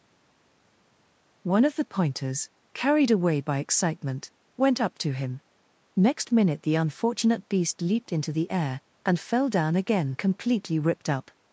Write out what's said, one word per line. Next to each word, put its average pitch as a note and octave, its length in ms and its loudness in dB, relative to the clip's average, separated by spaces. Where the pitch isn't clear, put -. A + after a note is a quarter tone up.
One G3 220 4
of D4 100 0
the D#4+ 100 -2
pointers, C3+ 640 -4
carried C#4+ 340 2
away F3 320 2
by C#3 160 -4
excitement, C#3+ 720 -4
went C4+ 220 2
up A3 200 -4
to C#3+ 140 -2
him. C3 280 -6
Next G#3 340 2
minute G3+ 300 2
the D#3 140 0
unfortunate G#3+ 760 0
beast F#3 320 -2
leaped G3 320 -2
into D#3 180 -2
the D#3+ 220 -4
air, C#3+ 300 -4
and F3+ 120 2
fell B3+ 300 -2
down E3 300 0
again F#3 380 0
completely F#3+ 640 -2
ripped D#3+ 300 -2
up. C3+ 220 -4